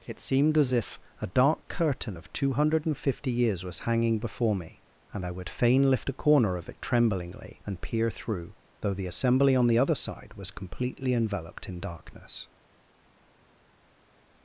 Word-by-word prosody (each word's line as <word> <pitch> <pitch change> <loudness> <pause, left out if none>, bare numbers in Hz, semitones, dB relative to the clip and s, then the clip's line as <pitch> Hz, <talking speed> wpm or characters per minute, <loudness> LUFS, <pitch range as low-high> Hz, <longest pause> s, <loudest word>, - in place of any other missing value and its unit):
It - - -9
seemed 150 +4 +3
as 140 -4 +5
if 120 -3 -1 0.2
a - - -3
dark 130 - +2
curtain 135 - -2
of 85 - -14
two 140 -2 +1
hundred 155 +1 +1
fifty 135 -1 -2
years 115 -7 0
was 90 -1 0
hanging 115 -1 +1
before 115 -1 -1
me, 85 -4 -10 0.3
and 95 -3 -5
I 90 - -4
would 90 0 -8
fain 130 +3 +4
lift 130 - 0
a 135 - -1
corner 130 -9 +3
of 85 -1 -8
it - - -13
tremblingly 105 -8 -1
and 95 -3 -6
peer 115 0 -1
through, 100 -6 -6 0.2
though 100 - -1
the 95 -1 -5
assembly 130 +7 +5
on 125 -1 +4
the 115 0 +4
other 135 - +3
side - - 0
was 100 0 -2
completely 125 +7 -4
enveloped 100 -8 -3
in 90 -2 -8
darkness. 85 -4 -8
115 Hz, 170 wpm, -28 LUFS, 95-130 Hz, 0.3 s, as